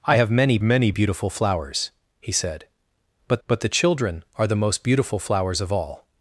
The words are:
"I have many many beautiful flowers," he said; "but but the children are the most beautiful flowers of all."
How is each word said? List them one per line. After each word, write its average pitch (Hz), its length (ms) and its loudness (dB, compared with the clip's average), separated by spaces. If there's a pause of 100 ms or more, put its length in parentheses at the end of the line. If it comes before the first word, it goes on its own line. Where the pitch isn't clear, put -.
"I 147 120 4
have 110 160 4
many 127 320 4
many 117 280 4
beautiful 101 380 0
flowers," 87 600 -4 (280)
he - 140 -10
said; 78 320 -6 (640)
"but 120 200 0
but 117 140 0
the 110 80 -2
children 123 560 0 (100)
are 110 120 0
the 107 160 0
most 104 200 -2
beautiful 123 340 0
flowers 92 440 -2
of 92 100 -4
all." 80 340 -4 (140)